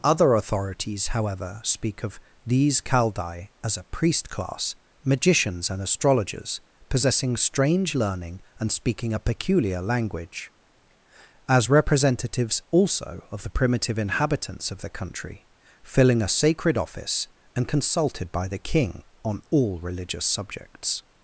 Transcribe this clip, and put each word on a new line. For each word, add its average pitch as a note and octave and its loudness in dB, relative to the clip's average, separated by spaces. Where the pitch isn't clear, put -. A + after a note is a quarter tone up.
Other D#3 6
authorities, G2+ -2
however, G2+ -4
speak - -4
of G#2 -8
these C3 2
"Kaldai" F#2+ 0
as A2 -4
a F#2 -12
priest - -2
class, - -6
magicians C3 2
and F#2+ -4
astrologers, - 0
possessing B2+ 2
strange D#3+ 2
learning F#2+ -2
and A2+ -2
speaking A#2 -2
a G#2 -2
peculiar A#2+ 0
language; G2 -4
as B2+ 4
representatives C3 2
also E3+ 0
of - -10
the - -10
primitive A#2+ 0
inhabitants A2 -2
of F#2+ -10
the F2+ -8
country, - -10
filling B2 4
a F#2+ 0
sacred D#3 2
office - -6
and B2+ 0
consulted - -2
by F#2 -4
the G2 -6
king - 0
on G#2 -4
all G#2+ 0
religious F2+ -8
subjects. - -8